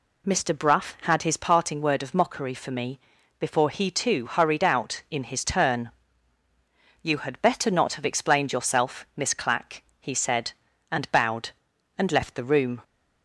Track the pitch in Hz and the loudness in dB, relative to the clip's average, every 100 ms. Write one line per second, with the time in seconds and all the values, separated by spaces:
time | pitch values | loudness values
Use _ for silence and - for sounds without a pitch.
0 | _ _ 196 185 - 151 156 160 - - | _ _ -2 -2 -2 0 4 4 2 -8
1 | - 160 165 - - 170 - 147 147 135 | 0 2 2 -4 2 2 2 -2 0 0
2 | 135 185 170 - 135 127 - 127 123 135 | 0 0 0 -2 -8 -6 -6 -4 -6 -8
3 | _ _ _ _ 160 165 151 - 190 - | _ _ _ _ -2 2 0 0 -4 -2
4 | 247 165 117 - 160 151 185 131 107 - | 0 0 -2 2 2 4 2 2 -2 -12
5 | _ 147 123 127 - 190 147 120 117 _ | _ -8 -6 -6 -2 2 2 0 -6 _
6 | _ _ _ _ _ _ _ _ _ _ | _ _ _ _ _ _ _ _ _ _
7 | 165 147 139 127 - 254 233 175 - - | -4 -4 -4 0 0 2 0 2 0 0
8 | 143 - - 143 139 127 - 127 127 - | -4 -4 2 2 2 -2 0 0 0 -4
9 | - - 139 - - 117 - - _ _ | -14 -6 -4 -2 -2 -2 -4 -20 _ _
10 | - 127 - 120 117 - _ _ _ 160 | -8 -4 -2 -2 -4 -14 _ _ _ -6
11 | 135 143 113 113 - _ _ _ _ - | 0 2 2 -2 -8 _ _ _ _ -4
12 | 190 143 - - 123 147 127 120 _ _ | 0 0 0 -10 2 2 2 -4 _ _
13 | _ _ | _ _